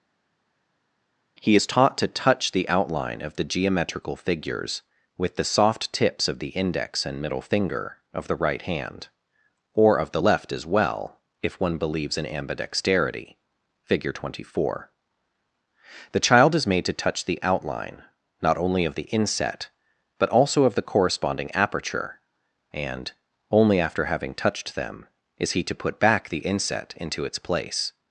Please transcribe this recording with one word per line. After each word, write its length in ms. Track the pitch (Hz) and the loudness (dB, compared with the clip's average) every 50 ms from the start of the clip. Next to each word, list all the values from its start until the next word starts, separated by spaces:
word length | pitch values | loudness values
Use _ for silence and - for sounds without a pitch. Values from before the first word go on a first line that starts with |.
| _ _ _ _ _ _ _ _ _ _ _ _ _ _ _ _ _ _ _ _ _ _ _ _ _ _ _ - | _ _ _ _ _ _ _ _ _ _ _ _ _ _ _ _ _ _ _ _ _ _ _ _ _ _ _ -2
He 160 | - 110 107 | 2 6 6
is 140 | 98 - | 6 4
taught 300 | - - 127 131 139 - | 4 4 4 4 4 4
to 100 | - 110 | -2 -4
touch 440 | 92 - - - 135 127 - - - | -4 -4 2 2 2 4 4 0 -2
the 160 | - 95 87 - | -2 -2 0 2
outline 520 | 87 92 95 - 82 73 65 60 57 57 | 0 0 0 0 -2 -4 -4 -6 -8 -8
of 140 | 69 76 - | -10 -10 -4
the 80 | - 82 | -6 -4
geometrical 720 | 69 - 90 92 98 95 87 80 - - - - 78 71 | -2 0 0 2 2 2 0 0 -2 -6 -10 -8 -8 -10
figures 680 | - _ - 87 78 73 69 62 50 50 - - - _ _ _ _ _ _ _ | -4 _ -2 -2 -2 -2 -6 -6 -6 -6 -8 -8 -10 _ _ _ _ _ _ _
with 180 | - 90 90 _ | -4 -4 -4 _
the 80 | - 80 | -4 -4
soft 480 | - - - 104 107 113 - - - | 0 4 4 4 4 4 0 -6 -8
tips 360 | - - 117 - - - - | -2 0 0 0 2 0 -4
of 120 | 80 73 60 | -4 -4 -6
the 100 | 71 69 | -8 -6
index 560 | - 90 95 92 80 73 57 - - - - | -4 -2 -2 0 0 -2 -4 -4 -6 -6 -6
and 160 | 73 69 69 | -4 -6 -6
middle 200 | 76 76 65 65 | -4 -4 -4 -6
finger 560 | - - 110 104 101 80 67 58 50 50 - _ _ _ - | -2 0 0 0 0 0 -2 -4 -6 -8 -12 _ _ _ -10
of 140 | - - | -10 -4
the 80 | - 82 | -4 -2
right 260 | 71 82 76 69 - | 0 0 0 0 -2
hand, 460 | - 92 87 73 64 - - - - _ _ _ _ _ _ _ _ _ _ _ _ _ _ | -6 -6 -6 -6 -6 -8 -10 -14 -18 _ _ _ _ _ _ _ _ _ _ _ _ _ _
or 240 | 110 110 107 101 | 6 6 6 6
of 140 | 69 78 - | 4 0 -2
the 100 | - 80 | -2 2
left 320 | 82 104 92 - - - | 4 4 4 2 0 -8
as 140 | 69 64 65 | -8 -8 -4
well, 540 | 80 90 107 98 65 55 52 50 - _ _ _ _ _ _ | 0 2 2 2 2 0 -4 -8 -12 _ _ _ _ _ _
if 180 | - - - - | -6 -6 -2 -2
one 180 | 92 87 82 | -2 -2 0
believes 420 | 76 80 78 80 80 73 69 - 82 | -2 -2 -2 -2 -4 -4 -4 -4 -6
in 60 | 78 | -6
ambidexterity. 1120 | 58 - 73 71 - 78 - - - - - - 95 95 90 76 64 57 57 57 - _ _ _ _ _ _ _ _ _ _ _ | -6 -6 -8 -6 -6 -6 -8 -8 -6 -6 -2 0 2 2 2 2 0 -4 -8 -14 -14 _ _ _ _ _ _ _ _ _ _ _
(Figure 280 | _ 101 78 67 69 | _ 0 0 0 -6
twenty 400 | - - - 69 - - - - | -6 -6 -10 -10 -10 -10 -16 -8
four.) 400 | - 90 78 62 50 - - _ _ _ _ _ _ _ _ _ _ _ _ _ _ _ _ _ _ _ _ - - - - _ | -4 -2 -2 -2 -2 -6 -12 _ _ _ _ _ _ _ _ _ _ _ _ _ _ _ _ _ _ _ _ -20 -20 -20 -20 _
The 80 | - 101 | -2 -2
child 340 | - - 127 120 131 160 160 | 4 8 8 8 8 8 6
is 140 | 160 123 | 2 2
made 180 | 104 92 90 85 | 2 2 2 2
to 80 | - 90 | -2 -4
touch 320 | - - 92 - - - | -2 -2 -2 -2 -2 -6
the 140 | - 87 - | -6 -6 -2
outline, 600 | - 92 92 - - 76 64 57 50 50 - - - _ _ _ _ _ _ _ | 0 0 0 0 -2 -6 -8 -8 -8 -10 -12 -18 -20 _ _ _ _ _ _ _
not 160 | - 80 80 | 0 2 2
only 280 | - 87 92 92 92 87 | 2 0 0 0 0 0
of 80 | 78 71 | 0 -2
the 160 | - 76 - | -6 -8 -2
inset, 600 | - 110 107 101 - - 73 57 - _ - - _ _ _ _ _ _ _ _ _ _ | 0 0 0 0 -2 -4 -4 -4 -4 _ -14 -16 _ _ _ _ _ _ _ _ _ _
but 100 | - - | 0 4
also 360 | - 117 139 143 - 151 135 | 6 4 4 6 4 4 4
of 100 | 120 101 | 4 2
the 60 | - - | 0 -4
corresponding 680 | - - 107 92 87 - - - 71 69 67 69 71 | 2 2 2 4 4 0 -2 -2 -2 -2 -4 -6 -4
aperture, 680 | - 92 101 - - 71 - - - - - - - _ _ _ _ _ _ _ _ _ _ _ | 0 0 0 0 0 -6 -6 -6 -6 -6 -8 -8 -12 _ _ _ _ _ _ _ _ _ _ _
and, 400 | - 78 73 65 64 64 64 - - _ _ _ _ _ _ _ | -8 -6 -6 -6 -6 -8 -10 -12 -14 _ _ _ _ _ _ _
only 300 | 104 107 110 107 101 90 | 4 6 6 6 6 4
after 260 | 82 76 - - 76 | 2 0 -2 -4 -2
having 300 | 73 85 71 69 67 64 | -2 -2 -4 -4 -8 -8
touched 400 | - - 104 - - - - - | -2 -2 -2 -2 -2 -12 -8 -8
them, 320 | 80 65 53 50 55 - _ _ _ _ _ _ _ | -8 -8 -8 -10 -16 -20 _ _ _ _ _ _ _
is 120 | - - | -4 -2
he 120 | - 92 80 | -2 -2 -2
to 120 | - 82 | -4 -8
put 240 | - - - - _ | -4 -4 -6 -2 _
back 300 | 104 107 113 98 - - | 4 4 4 2 -2 -6
the 120 | 87 76 | -8 -4
inset 540 | - 87 98 98 - - - 52 - _ - - | -2 -2 -2 -2 -2 -4 -6 -6 -8 _ -12 -10
into 260 | 85 78 - - 71 | -8 -8 -6 -6 -6
its 140 | - - - | -6 -6 -10
place. 560 | - - 90 82 - - - - - - _ _ _ _ | -4 -2 -2 -2 -2 -4 -6 -6 -6 -6 _ _ _ _